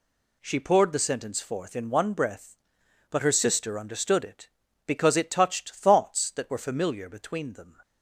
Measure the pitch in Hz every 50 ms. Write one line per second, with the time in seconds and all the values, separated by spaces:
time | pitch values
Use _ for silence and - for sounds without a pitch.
0 | _ _ _ _ _ _ _ _ - - - 135 - - 180 190 196 180 151 139
1 | - - 135 117 113 107 104 - - - 113 95 92 - - 123 117 117 120 151
2 | 185 107 101 - 139 110 98 - - - - _ _ _ _ _ _ _ _ _
3 | _ _ - 143 127 147 143 - - 233 - - - 113 104 104 107 104 113 -
4 | - - 196 175 - 98 - _ - _ _ _ _ _ _ _ _ - 143 -
5 | 165 156 131 165 160 - - 180 185 180 - - - - - - - 190 202 160
6 | - - - - - - _ - 127 _ 135 117 - 139 127 143 180 175 123 101
7 | 92 90 98 107 - - 170 165 156 131 95 - 87 87 82 _ _ _ _ _